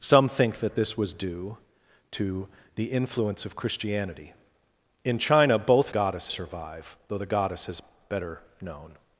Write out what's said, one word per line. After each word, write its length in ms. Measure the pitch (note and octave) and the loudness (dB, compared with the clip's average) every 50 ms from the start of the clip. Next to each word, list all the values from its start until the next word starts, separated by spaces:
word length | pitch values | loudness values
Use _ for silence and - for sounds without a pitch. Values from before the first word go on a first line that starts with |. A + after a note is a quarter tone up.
Some 260 | - - D3 C3+ C3+ | 6 8 8 8 8
think 320 | B2+ - - B2+ A2+ G#2 - | 6 2 2 2 2 2 -2
that 180 | A#2 G#2 - | -4 -2 0
this 220 | - A2 - - | 0 -2 -2 0
was 160 | - G#2 F#2 - | -2 -2 -2 -2
due 440 | - G2 F#2 E2+ F2 F2+ G2+ G#2+ - _ _ _ _ _ _ _ _ _ _ | -6 -6 -6 -6 -6 -8 -10 -12 -14 _ _ _ _ _ _ _ _ _ _
to 360 | - - G#2 G2 F#2 F#2 F#2+ - - - - - _ | -4 -4 -2 -2 -2 -4 -6 -10 -14 -20 -20 -12 _
the 100 | - A2+ | -6 -4
influence 600 | - B2+ B2+ B2+ B2 - B2 A2 G#2 G2+ - - | -2 0 -2 -2 0 0 0 0 0 -2 -4 -8
of 80 | G2+ - | -10 -8
Christianity. 800 | - - A2+ - - - G#2 G#2 G#2 G2+ F#2 E2 - D#2 - - _ _ _ _ _ _ _ _ _ _ _ _ _ _ | -4 -4 -4 -4 -4 -4 -2 -2 -2 -2 -4 -8 -12 -16 -20 -20 _ _ _ _ _ _ _ _ _ _ _ _ _ _
In 140 | B2+ A#2+ | -2 -2
China 400 | A2 - - D3+ D3+ D3 C3 A2+ | 0 2 4 6 6 8 6 4
both 320 | G#2+ G2 - B2 C3 C#3 - | 4 6 6 6 6 6 2
goddess 420 | - G#2+ G2+ F#2+ F2+ F2 - - | 0 0 0 0 -2 -4 -8 -8
survive, 680 | - - F2+ D#2 F2+ E2+ D#2+ D#2+ D#2+ E2 D#2+ - - _ _ _ | -8 -8 -8 -10 -10 -10 -10 -10 -12 -14 -14 -18 -20 _ _ _
though 100 | G#2+ G2 | -6 -6
the 80 | G2+ | -4
goddess 420 | F#2 G#2+ G#2 G2 F#2+ F2+ E2+ - - | 0 0 0 0 0 -4 -6 -8 -8
is 140 | F2 - - - _ _ _ _ | -8 -10 -12 -14 _ _ _ _
better 320 | G2+ G2 F2 E2+ D#2+ - - - _ _ | -4 -4 -4 -6 -10 -12 -16 -20 _ _
known. 300 | F#2+ F2+ D#2 D2 D2 E2 D#2 - _ _ _ | -12 -12 -12 -12 -16 -20 -20 -20 _ _ _